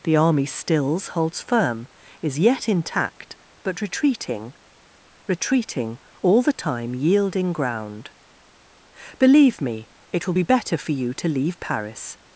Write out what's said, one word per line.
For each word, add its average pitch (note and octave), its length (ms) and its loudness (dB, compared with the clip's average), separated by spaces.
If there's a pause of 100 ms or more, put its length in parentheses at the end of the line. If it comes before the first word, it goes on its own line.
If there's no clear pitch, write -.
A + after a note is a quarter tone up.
The D#3 120 2
army D#3 300 4
stills D#3 640 -2
holds E3 320 -4
firm, B2 460 0 (340)
is C#3 180 -4
yet A#3 280 2
intact, - 680 -2 (280)
but F3+ 180 -6
retreating... D#3+ 720 -4 (720)
retreating, D#3+ 720 -4 (220)
all G3+ 200 4
the C4+ 120 0
time B2 420 -4
yielding F#3 580 0
ground.... A2 580 -6 (1040)
Believe C4+ 440 6
me, A2+ 280 -4 (220)
it - 160 -2
will F#3 60 -2
be F3+ 120 2
better A#3 340 0
for - 160 -4
you B2+ 220 -2
to - 140 -4
leave D3 320 -2
Paris. A2 560 -8 (180)